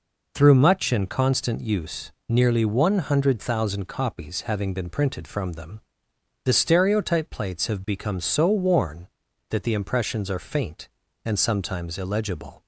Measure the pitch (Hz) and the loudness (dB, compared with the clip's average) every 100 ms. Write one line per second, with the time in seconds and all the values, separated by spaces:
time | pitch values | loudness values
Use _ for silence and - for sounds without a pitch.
0 | _ _ _ - 143 131 147 190 - 113 | _ _ _ 4 8 8 6 4 0 0
1 | 95 - 131 135 - 120 120 98 80 - | 0 0 0 0 -2 -4 -2 -2 -2 -12
2 | - _ - 117 123 117 110 110 175 208 | -14 _ 0 4 4 4 2 2 2 2
3 | 143 139 139 120 - 113 110 98 95 - | 2 2 2 0 -2 -2 0 -2 -6 -4
4 | 127 - 78 87 - 104 98 95 87 - | -4 -4 -10 -8 -4 -2 -2 -2 -4 0
5 | 143 - 80 - 92 82 80 107 _ _ | -2 -2 -8 -4 -4 -6 -10 -14 _ _
6 | _ _ _ _ - 123 - 170 190 208 | _ _ _ _ 0 0 2 4 4 0
7 | 196 165 156 - 98 87 - 101 95 98 | 0 -2 -2 -6 -6 -4 -4 -4 -4 -4
8 | 110 95 - - 170 208 185 175 82 80 | -2 -4 -2 0 2 2 2 2 0 -6
9 | 90 _ _ _ _ 107 120 107 101 123 | -16 _ _ _ _ -4 -2 -2 0 -2
10 | 113 113 95 92 - 151 98 - - _ | -2 -4 -4 -4 -4 -4 -4 -10 -20 _
11 | _ _ 113 104 - 104 - 90 85 85 | _ _ -4 -2 0 -2 -2 -6 -6 -6
12 | 92 107 107 82 73 - | -4 -2 -2 -6 -8 -16